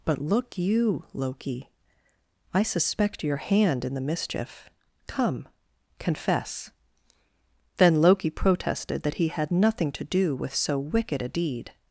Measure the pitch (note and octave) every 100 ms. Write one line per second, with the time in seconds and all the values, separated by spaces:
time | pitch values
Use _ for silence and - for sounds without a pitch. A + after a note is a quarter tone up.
0 | - C3+ D3 A3 - - F3+ A3+ A#3 F3
1 | - - C3 B2+ C#3+ B2+ - _ _ _
2 | _ _ _ _ _ F#3 A3 E3+ - -
3 | G#3 - D3 C#3+ - G3+ G3+ B2+ B2+ C3+
4 | C3+ E3 - - - - - _ _ _
5 | - - A#3 B2 C3+ _ _ _ _ _
6 | - D3+ - D#3+ - - - _ _ _
7 | _ _ _ _ _ _ _ - F3 D#3+
8 | E3+ G3 D#3 - G3 F3+ - - - C#3+
9 | D3 - D#3+ - D3+ F3 G#3+ - D3+ -
10 | D3 F#3 F#3 C3+ C3 - - C#3+ C#3+ A3+
11 | A3 C3 B2 E3 E3+ A#2+ - _ _